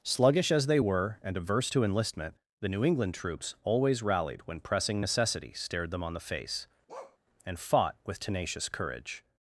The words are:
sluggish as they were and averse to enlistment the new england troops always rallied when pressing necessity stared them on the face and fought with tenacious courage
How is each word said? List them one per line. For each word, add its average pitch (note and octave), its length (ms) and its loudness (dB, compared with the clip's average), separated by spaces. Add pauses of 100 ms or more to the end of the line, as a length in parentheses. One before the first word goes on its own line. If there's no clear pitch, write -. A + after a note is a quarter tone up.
sluggish C#3+ 480 4
as D3+ 140 4
they D3 140 6
were G2+ 440 2
and F#2 140 -4
averse G2+ 340 0
to C3+ 120 4
enlistment G2 540 0 (240)
the G#2 80 -2
new G2 160 0
england B2+ 300 2
troops - 500 -6
always B2+ 360 2
rallied F2+ 420 0
when E2 180 -8
pressing G2+ 420 0
necessity G#2 540 -2
stared E2+ 360 -6
them F2 140 -4
on E2 80 -4
the E2 80 -6
face - 480 -8 (760)
and F2+ 140 -8
fought G#2 380 2 (100)
with F#2+ 140 -8
tenacious F2+ 480 -4
courage C2 560 -8 (180)